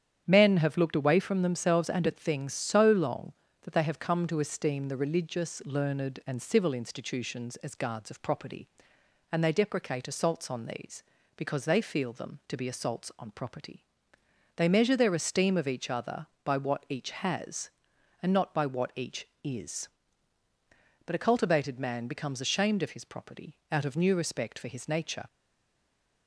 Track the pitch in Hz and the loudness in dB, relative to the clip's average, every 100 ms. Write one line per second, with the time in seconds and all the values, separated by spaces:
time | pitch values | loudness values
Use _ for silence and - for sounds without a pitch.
0 | _ _ - 196 208 185 156 170 165 160 | _ _ 6 8 8 6 2 2 2 4
1 | 143 175 - 196 180 170 180 170 165 180 | 4 4 2 0 0 0 2 2 2 0
2 | 165 - - 143 139 - - 208 220 208 | 0 -2 -4 -2 -4 -6 2 6 8 6
3 | 143 - - - _ _ - 165 156 156 | 2 -2 -10 -16 _ _ -2 0 0 -2
4 | - 175 170 160 147 - 156 139 139 131 | 0 0 2 0 -2 0 -2 0 -4 -2
5 | 143 175 165 175 165 - - 143 143 139 | 0 0 -2 -4 -6 -8 -4 -2 0 0
6 | 135 131 - 123 - 226 180 127 113 - | -4 -6 -6 -6 2 4 4 -2 -6 -10
7 | - 127 113 127 120 - 143 - 123 113 | -6 -6 -6 -8 -10 -10 -12 -6 -6 -6
8 | - - - 143 - - - _ _ _ | -10 -10 -4 -4 -4 -12 -14 _ _ _
9 | _ _ _ 165 160 160 202 180 - 127 | _ _ _ 2 2 4 2 0 -4 -8
10 | 131 - 170 165 - 123 113 - - - | -6 0 0 0 -6 -8 -8 -10 -12 -18
11 | _ _ _ - 156 147 147 190 - 156 | _ _ _ -12 -6 -4 2 0 2 -2
12 | 123 117 - 143 - 135 127 - 127 113 | -2 -6 -12 -12 -10 -6 -6 -4 -4 -4
13 | - - 117 - 127 151 - - _ _ | -10 -14 -16 -10 -10 -10 -16 -20 _ _
14 | _ _ _ _ _ - 170 190 240 262 | _ _ _ _ _ 0 4 6 4 4
15 | 233 170 - - 190 185 139 127 - 123 | 4 4 0 2 4 2 0 -4 -4 -6
16 | - - 156 _ - 139 139 139 _ 135 | -4 -10 -12 _ -2 0 0 -4 _ -8
17 | - - 190 151 - - - _ _ _ | -8 -4 -2 -2 -6 -10 -12 _ _ _
18 | _ _ 180 190 180 160 143 127 123 - | _ _ 2 2 2 0 0 0 -4 -4
19 | 123 - - _ 147 120 76 - - _ | -8 -10 -14 _ -6 -6 -6 -10 -12 _
20 | _ _ _ _ _ _ _ _ _ _ | _ _ _ _ _ _ _ _ _ _
21 | - 170 - 233 196 156 139 123 131 120 | -6 0 4 4 4 4 2 -6 -4 -4
22 | 120 - 147 127 131 - 208 208 156 - | -6 -6 -6 -4 -2 2 2 2 -2 -6
23 | - - - - - - _ 156 143 139 | -14 -14 -14 -16 -16 -18 _ -2 0 0
24 | 180 185 160 - 113 - 120 123 - 160 | 2 2 -2 -4 -6 -8 -12 -10 -4 -4
25 | 156 - - _ _ _ _ _ _ _ | -4 -10 -10 _ _ _ _ _ _ _
26 | _ _ | _ _